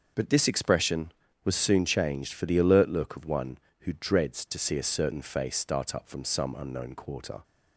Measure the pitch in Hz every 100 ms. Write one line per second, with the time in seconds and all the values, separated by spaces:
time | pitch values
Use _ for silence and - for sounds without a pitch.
0 | _ - 107 143 - - - 87 - 80
1 | 80 _ _ _ 98 90 - 98 87 -
2 | 78 69 67 - 85 87 90 95 85 85
3 | 71 67 76 73 65 62 _ _ - 78
4 | - 98 71 - - - - 73 - -
5 | 76 76 - 73 65 - - 69 64 65
6 | - 69 65 - 67 62 69 64 62 64
7 | - 69 - 50 _ _ _